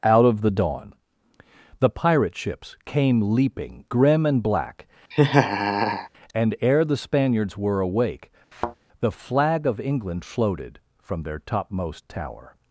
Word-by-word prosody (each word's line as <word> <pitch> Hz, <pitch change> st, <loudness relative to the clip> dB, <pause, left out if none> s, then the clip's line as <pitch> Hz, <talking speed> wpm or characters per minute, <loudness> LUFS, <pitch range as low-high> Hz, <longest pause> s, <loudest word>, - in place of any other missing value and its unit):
Out 110 Hz, +2 st, +7 dB
of 115 Hz, -4 st, +4 dB
the 110 Hz, -, +3 dB
dawn 100 Hz, -, -2 dB, 0.9 s
The -, -, +5 dB
pirate -, -, +2 dB
ships -, -, -8 dB
came 125 Hz, -7 st, +2 dB
leaping, 135 Hz, +2 st, -1 dB
grim 150 Hz, +5 st, +4 dB
and 140 Hz, -4 st, +3 dB
black, 105 Hz, -1 st, -2 dB, 1.5 s
And 110 Hz, -1 st, +1 dB
ere 140 Hz, +7 st, +5 dB
the 150 Hz, -3 st, 0 dB
Spaniards 120 Hz, -, 0 dB
were 100 Hz, -1 st, -1 dB
awake, 105 Hz, +6 st, -2 dB, 0.7 s
the -, -, +1 dB
flag 150 Hz, +4 st, 0 dB
Of -, -, 0 dB
England 100 Hz, -11 st, -4 dB
floated 105 Hz, -8 st, -3 dB, 0.2 s
from 80 Hz, -, -7 dB
their 75 Hz, -1 st, -8 dB
topmost 90 Hz, 0 st, -6 dB
tower. -, -, -11 dB
115 Hz, 125 wpm, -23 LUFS, 100-135 Hz, 1.5 s, Out